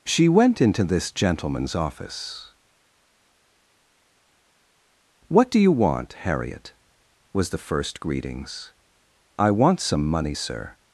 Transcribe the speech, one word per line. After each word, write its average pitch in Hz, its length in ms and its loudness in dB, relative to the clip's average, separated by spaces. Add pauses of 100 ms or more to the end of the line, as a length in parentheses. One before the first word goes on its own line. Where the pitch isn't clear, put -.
She 170 220 4
went 226 340 4
into 110 220 4
this 85 280 -2
gentleman's 71 640 -2
office." - 760 -8 (2750)
What 240 220 4
do 233 100 2
you 196 120 6
want, 78 420 0
Harriet?" 65 600 -6 (600)
was 95 160 -2
the - 80 -6
first - 420 -6
greetings." 67 760 -8 (640)
I 104 140 2
want 139 300 2
some 76 260 -2
money, 76 280 -2
sir." - 440 -12 (160)